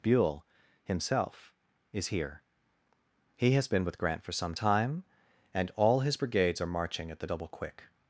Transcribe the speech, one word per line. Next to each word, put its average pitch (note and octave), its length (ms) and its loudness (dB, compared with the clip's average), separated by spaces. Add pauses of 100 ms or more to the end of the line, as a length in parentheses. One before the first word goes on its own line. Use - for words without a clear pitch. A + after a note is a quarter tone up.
"Buell, G2 420 2 (400)
himself, - 680 -2 (380)
is G2 160 -6
here. D#2 340 -4 (920)
He B2 160 2
has C3+ 160 2
been F#2 160 2
with F2 140 -4
Grant E2 260 -2
for F2+ 80 -10
some E2+ 220 -4
time, A2 520 0 (480)
and F#2 240 0
all A2+ 240 4
his C#3 160 -2
brigades G2 440 0
are F2 60 -2
marching E2+ 440 -4
at D#2+ 100 -12
the - 60 -6
double E2+ 240 -6
quick. - 360 -12 (260)